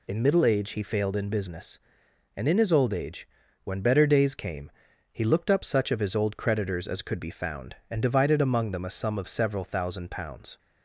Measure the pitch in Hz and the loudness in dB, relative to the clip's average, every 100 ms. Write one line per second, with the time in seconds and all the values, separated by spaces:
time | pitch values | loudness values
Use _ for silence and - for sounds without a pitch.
0 | - 107 127 170 127 104 101 - 104 107 | -4 0 4 4 4 2 -2 -6 -2 -2
1 | 98 101 98 104 92 82 - - _ _ | 0 -2 -2 -2 -4 -8 -12 -16 _ _
2 | _ _ _ - 120 190 208 156 123 92 | _ _ _ -4 0 2 4 4 4 0
3 | 73 - - _ _ _ - 95 110 135 | -6 -10 -18 _ _ _ -6 0 2 4
4 | 151 143 139 - 98 73 71 _ _ _ | 6 4 4 0 -6 -8 -12 _ _ _
5 | _ - 110 156 - 196 - 135 - 110 | _ -2 2 2 2 0 2 0 0 0
6 | 101 107 107 - - 120 95 90 90 92 | 0 2 0 0 0 0 0 -2 -2 -6
7 | - 92 80 - 85 73 62 - _ 113 | -4 -6 -6 -6 -8 -8 -12 -18 _ -2
8 | 120 135 143 151 135 120 110 92 90 - | 2 2 4 2 2 2 0 -4 -4 -4
9 | 113 104 92 - 113 101 92 98 90 90 | -2 -4 -4 -2 -2 -2 -4 -4 -4 -6
10 | 87 - 80 60 - - _ _ | -8 -8 -10 -12 -16 -20 _ _